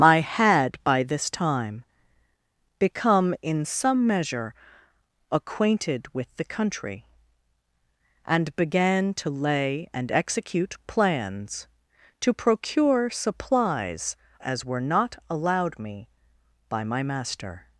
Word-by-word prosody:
I 160 +1 +10
had, 195 - +4
by 130 -2 +4
this 145 +3 -2
time, 125 -9 -2 1.0
become 190 -2 +4
in 155 -1 -2
some 255 +8 +2
measure 135 - -1 0.8
acquainted 165 - 0
with 130 -1 -5
the 165 - -2
country, 155 - -5 1.2
and 165 -2 +1
began 185 +3 +2
to 165 - -3
lay 145 +2 -1
and 125 -2 -5
execute 180 - -1
plans 115 - -1 0.5
to 245 - +3
procure 240 +3 +2
supplies 210 - -1 0.3
as 130 0 -4
were 125 0 -4
not 175 - +1
allowed 170 -1 -1
me 105 0 -11 0.6
by 110 - -3
my 120 +4 -2
master. 120 - -6
155 Hz, 105 wpm, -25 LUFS, 125-195 Hz, 1.2 s, I